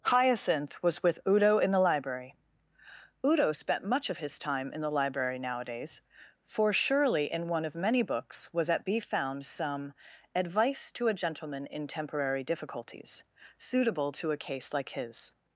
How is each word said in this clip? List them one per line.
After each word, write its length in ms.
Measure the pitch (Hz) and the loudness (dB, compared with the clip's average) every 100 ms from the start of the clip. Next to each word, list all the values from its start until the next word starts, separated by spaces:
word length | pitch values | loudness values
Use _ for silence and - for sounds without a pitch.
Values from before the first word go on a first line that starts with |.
Hyacinth 760 | - 247 262 233 - 151 143 - | 4 4 6 4 4 2 -2 0
was 220 | 175 - | 2 4
with 160 | 175 - - | 2 2 2
Udo 320 | 208 208 214 | 4 6 4
in 100 | 190 | 4
the 100 | 190 | 4
library. 540 | 185 147 135 127 127 - _ _ _ _ - - - _ | 4 2 -2 -8 -10 -18 _ _ _ _ -20 -20 -20 _
Udo 280 | 277 311 175 | 2 4 4
spent 340 | 151 - 170 | 2 0 -2
much 240 | 190 262 - | 0 -2 -2
of 80 | 165 | -4
his 220 | 147 - | -4 -4
time 340 | 156 139 135 | -2 -2 -4
in 80 | 156 | -4
the 80 | 151 | -2
library 480 | 147 139 135 127 127 | 0 0 0 -2 -2
nowadays; 640 | 127 123 123 120 127 - _ - - _ | -4 -6 -6 -8 -8 -10 _ -20 -20 _
for 300 | _ - 214 | _ 0 2
surely 580 | 202 - 277 285 165 147 | 2 2 2 2 2 0
in 160 | 165 170 | -2 -2
one 180 | 170 | -2
of 100 | 156 | -2
many 260 | 160 190 247 | -2 0 0
books 500 | 226 120 - - - | 0 -2 -2 -6 -2
was 160 | 170 165 | -2 0
at 120 | 165 | 0
be 160 | - 220 | 0 -4
found 460 | - 190 139 135 | -2 -2 -2 -4
some 480 | 139 - 151 143 143 - - - _ | -2 -2 -2 -4 -6 -12 -20 -20 _
Advice 580 | 180 175 185 247 277 - | -4 0 2 2 0 -6
to 140 | - 240 | 0 0
a 60 | |
Gentleman 540 | 151 170 156 151 139 139 | 0 -4 -4 -8 -8 -8
in 180 | 156 | -6
Temporary 580 | 147 160 151 147 139 135 | -6 -6 -4 -2 0 -2
Difficulties 800 | 131 160 147 131 - - - - - _ - _ | -2 -4 -4 -8 -10 -10 -6 -8 -8 _ -20 _
suitable 520 | - 254 233 151 143 | 0 2 2 0 -2
to 180 | 139 165 | -2 -2
a 60 | 147 | -4
case 360 | - 135 - | -4 -4 -2
like 160 | 143 139 | -4 -4
his. 440 | 139 120 113 - _ _ | -6 -2 -2 -2 _ _